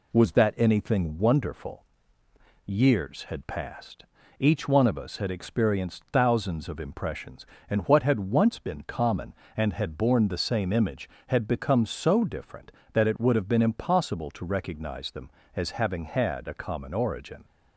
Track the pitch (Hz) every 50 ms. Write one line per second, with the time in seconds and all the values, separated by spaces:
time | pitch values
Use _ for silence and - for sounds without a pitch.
0 | _ _ - 113 117 95 - - 113 107 - - 117 110 110 104 - - 117 98
1 | 87 78 78 80 98 117 135 147 - 82 - - - - - - _ _ _ _
2 | _ _ _ _ _ _ _ _ _ _ _ _ _ - 98 101 127 135 120 92
3 | 73 - - - - - 82 69 - - - - 73 - - - - - - _
4 | - _ _ _ _ - _ _ 135 147 160 - - - 139 139 127 113 85 71
5 | 131 - - - 104 92 92 90 - - _ 123 113 107 104 95 92 90 - -
6 | _ _ - 135 123 120 120 117 98 95 85 80 76 - 78 76 78 69 - -
7 | - 82 82 - - - 64 - - _ - - - - 101 104 87 - 139 151
8 | 123 143 139 110 95 95 107 147 202 233 - - _ 98 78 73 73 - - -
9 | 120 117 107 87 58 58 - _ - - _ - 110 107 87 104 107 85 78 78
10 | 110 120 127 120 110 95 92 - - - 123 110 98 90 101 117 110 78 69 -
11 | - - - - _ - 131 123 107 113 123 113 - - 139 120 113 101 - -
12 | - 160 190 233 226 131 - 69 - _ - - - - _ - _ _ _ 110
13 | 110 107 107 - 113 127 120 113 95 101 120 113 113 113 113 - - - 180 185
14 | - - - 82 78 73 - - 90 85 98 95 - - 85 76 78 76 65 65
15 | 71 - _ 76 64 - _ _ _ _ - 95 87 - - - 117 101 92 85
16 | 82 78 - 131 120 92 71 64 - 78 73 - - - 82 76 69 69 78 104
17 | 123 107 73 64 - - - - - - _ _ _ _ _